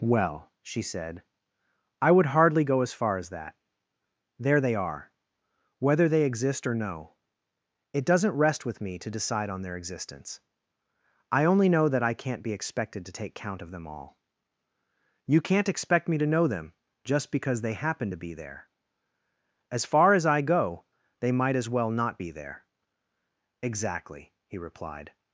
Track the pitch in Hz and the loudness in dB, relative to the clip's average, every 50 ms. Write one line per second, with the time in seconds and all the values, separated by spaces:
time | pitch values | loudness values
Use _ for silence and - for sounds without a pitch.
0 | 113 117 120 110 95 82 76 78 - _ _ _ _ - - 117 98 - - 90 | 4 4 4 4 2 0 -4 -8 -16 _ _ _ _ -8 -8 -8 -6 -6 -8 -8
1 | 80 82 85 87 _ _ _ _ _ _ _ _ _ _ _ _ _ _ _ _ | -8 -8 -10 -14 _ _ _ _ _ _ _ _ _ _ _ _ _ _ _ _
2 | 131 151 175 185 180 139 131 156 165 170 151 160 151 139 135 131 127 120 - - | 4 6 6 6 6 4 4 4 4 6 6 4 2 4 2 2 0 -2 -2 -2
3 | 120 110 98 92 87 87 90 82 78 78 _ _ _ _ _ _ _ _ _ _ | 0 0 0 -2 -4 -8 -12 -12 -12 -12 _ _ _ _ _ _ _ _ _ _
4 | _ _ _ _ _ _ _ - 120 135 143 147 135 127 113 104 92 85 76 71 | _ _ _ _ _ _ _ -4 2 2 4 4 4 2 0 0 -2 -4 -6 -8
5 | - _ _ _ _ _ _ _ _ _ _ _ _ _ _ _ 131 139 147 151 | -12 _ _ _ _ _ _ _ _ _ _ _ _ _ _ _ 2 2 4 4
6 | 170 160 156 156 151 139 123 107 123 135 135 - - 131 117 113 110 98 85 80 | 4 4 4 4 2 2 0 0 -2 -2 -2 -2 -4 -2 -2 -2 -2 -4 -6 -8
7 | 78 - _ _ _ _ _ _ _ _ _ _ _ _ _ _ _ _ - 143 | -12 -16 _ _ _ _ _ _ _ _ _ _ _ _ _ _ _ _ -4 -2
8 | 127 170 175 180 185 214 123 139 151 156 151 - - 123 107 - 107 95 90 87 | 2 4 2 4 4 2 2 4 4 2 2 0 -6 -6 -6 -4 -6 -6 -6 -6
9 | - 113 107 110 - - 120 107 107 101 95 95 95 92 90 90 87 92 90 - | -8 -8 -6 -6 -4 -4 -2 -2 -2 -2 -4 -6 -6 -6 -8 -8 -8 -10 -10 -10
10 | - - 71 69 - - - - _ _ _ _ _ _ _ _ _ _ _ _ | -12 -14 -14 -18 -16 -18 -18 -18 _ _ _ _ _ _ _ _ _ _ _ _
11 | _ _ _ _ _ _ 120 139 151 170 190 196 196 185 170 160 156 151 131 123 | _ _ _ _ _ _ 2 4 6 6 6 6 6 6 6 6 4 4 4 2
12 | 120 117 117 - - 131 123 - - 117 104 98 - - - 123 113 - - 101 | 2 0 -2 -2 -6 -8 -8 -6 -6 -6 -6 -6 -8 -6 -4 -6 -6 -4 -6 -10
13 | 90 95 - - 110 95 _ - - 107 98 90 85 82 92 90 82 78 76 73 | -10 -10 -10 -10 -10 -10 _ -10 -8 -8 -8 -8 -10 -12 -12 -12 -12 -12 -12 -12
14 | 67 - _ _ _ _ _ _ _ _ _ _ _ _ _ _ _ _ _ _ | -14 -16 _ _ _ _ _ _ _ _ _ _ _ _ _ _ _ _ _ _
15 | _ _ _ _ _ - 139 160 - - 185 202 202 202 - - - _ 180 170 | _ _ _ _ _ 2 2 2 4 2 0 2 2 0 -2 -4 0 _ 0 2
16 | - - 165 147 151 151 156 160 170 147 104 85 78 78 _ _ _ _ _ _ | 2 0 -2 0 0 0 2 2 2 0 0 -4 -8 -12 _ _ _ _ _ _
17 | _ - 139 147 - _ - 139 - 139 127 113 110 113 110 98 139 160 160 _ | _ -2 -2 -2 -2 _ -6 -4 -2 -2 -4 -2 -4 -6 -6 -4 -4 -6 -4 _
18 | 120 101 92 82 87 85 82 76 78 69 69 67 - _ _ _ _ _ _ _ | -6 -6 -6 -8 -10 -12 -10 -12 -14 -14 -16 -18 -20 _ _ _ _ _ _ _
19 | _ _ _ _ _ _ _ _ _ _ _ _ _ _ 123 120 - - - 151 | _ _ _ _ _ _ _ _ _ _ _ _ _ _ -6 -6 -4 0 4 6
20 | 170 196 202 185 156 160 147 151 143 139 170 175 123 90 87 87 _ _ _ _ | 6 6 6 4 4 2 2 2 2 2 2 2 0 -2 -4 -10 _ _ _ _
21 | _ _ _ _ 120 123 127 127 127 135 131 127 117 117 120 120 117 113 113 117 | _ _ _ _ -2 0 0 2 0 0 0 -2 -2 -2 -2 -2 0 0 0 0
22 | 117 117 - - 92 85 76 78 71 71 71 - _ _ _ _ _ _ _ _ | -2 -2 -4 -6 -10 -10 -10 -12 -14 -14 -16 -16 _ _ _ _ _ _ _ _
23 | _ _ _ _ _ _ _ _ _ _ _ _ - 123 110 101 110 101 87 85 | _ _ _ _ _ _ _ _ _ _ _ _ -6 -6 -4 -4 -4 -4 -6 -6
24 | _ - 78 71 71 _ _ _ _ _ - 95 85 80 _ - 90 78 76 73 | _ -12 -16 -16 -18 _ _ _ _ _ -10 -10 -10 -10 _ -12 -12 -12 -12 -14
25 | 73 - _ _ _ _ | -16 -18 _ _ _ _